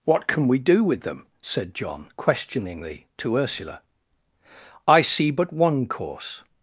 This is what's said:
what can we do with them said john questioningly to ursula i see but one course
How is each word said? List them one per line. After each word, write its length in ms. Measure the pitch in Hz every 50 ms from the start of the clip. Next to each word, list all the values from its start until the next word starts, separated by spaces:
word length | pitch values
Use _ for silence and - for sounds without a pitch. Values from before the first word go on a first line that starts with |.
| _
what 220 | - 156 - -
can 220 | - - 156 143
we 100 | 123 127
do 260 | 135 127 175 175 214 226
with 200 | 185 127 87
them 260 | - - 73 67 - _ _ _
said 340 | - - - - 98 90 -
john 340 | - 104 82 73 73 76 - _
questioningly 920 | - - - 139 - - - - 131 101 90 87 82 82 80 76 - _ _ _
to 180 | - - 123 113
ursula 460 | 131 143 - - - 92 76 - - _ _ _ _ _ _ _ _ _ _ _ _ _ _ - - - - - - _
i 140 | - 151 165
see 280 | - - - - 151 151
but 240 | 143 147 175 175 156
one 340 | 156 170 170 147 135 123
course 580 | - - - 85 73 69 - - - - - - _ _ _